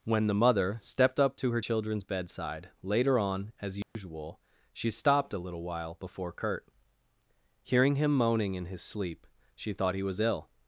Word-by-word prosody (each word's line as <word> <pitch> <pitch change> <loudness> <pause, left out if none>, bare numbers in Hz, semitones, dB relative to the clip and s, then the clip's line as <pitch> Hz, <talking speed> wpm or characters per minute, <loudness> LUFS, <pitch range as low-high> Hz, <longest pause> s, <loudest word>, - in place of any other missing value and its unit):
When 110 -1 +2
the 105 - +2
mother 105 -2 +4
stepped 130 +5 +3
up 135 -1 +4
to 125 - 0
her 120 0 0
children's 110 -3 -1
bedside 95 -3 -5
later 120 +7 +3
on 100 +1 -2
as 100 0 -5
usual, 85 -7 -9 0.3
she 115 - -2
stopped 140 +4 +4
a 100 - -2
little 85 -1 -8
while 85 -1 -6
before 90 -2 -7
Kurt. - - -4 1.0
Hearing 130 +3 +4
him 145 +1 +3
moaning 115 -6 +2
in 90 -1 -6
his 90 -2 -5
sleep, 90 -6 -2 0.3
she 105 - -5
thought 95 -1 0
he 95 - -3
was 95 -1 -3
ill. 110 -7 0
105 Hz, 175 wpm, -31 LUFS, 95-115 Hz, 1.0 s, mother